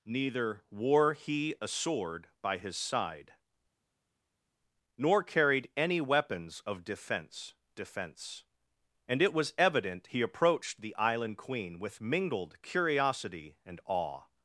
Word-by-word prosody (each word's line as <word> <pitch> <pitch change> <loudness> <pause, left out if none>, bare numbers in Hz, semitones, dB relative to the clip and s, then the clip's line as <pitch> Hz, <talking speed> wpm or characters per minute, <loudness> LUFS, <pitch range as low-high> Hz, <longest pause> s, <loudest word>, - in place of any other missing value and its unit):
Neither 120 -4 -2
wore 145 +8 +5
he 150 0 -2
a - - -4
sword 85 - -2
by - - -1
his - - -9
side, - - -3 1.6
nor 200 +7 +5
carried 140 -8 +4
any 165 +3 +2
weapons 135 - 0
of 100 -4 -6
defense - - -6 0.2
defense; - - -9 0.6
and 125 +1 +2
it 200 - +7
was 155 -1 0
evident 95 - +3
he 125 - -2
approached 170 +6 +2
the 110 0 -10
island 115 -2 +1
queen 105 -10 -7
with 105 +3 -8
mingled 165 +12 -2
curiosity 135 - 0
and 90 -2 -14
awe. - - -3
130 Hz, 120 wpm, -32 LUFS, 105-150 Hz, 1.6 s, it